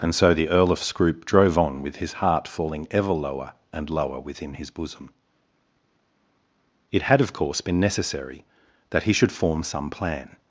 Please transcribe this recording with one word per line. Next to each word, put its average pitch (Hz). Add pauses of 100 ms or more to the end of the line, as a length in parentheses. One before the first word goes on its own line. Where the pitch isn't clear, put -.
And 82
so 87
the 80
Earl 90
of 80
Scroope -
drove 95
on 69
with 71
his -
heart 85
falling 78
ever 98
lower 69 (180)
and 78
lower 71
within 71
his -
bosom. 76 (1800)
It 95
had 139
of 113
course -
been 90
necessary 76 (460)
that 82
he 107
should 101
form 80
some 73
plan. 78 (160)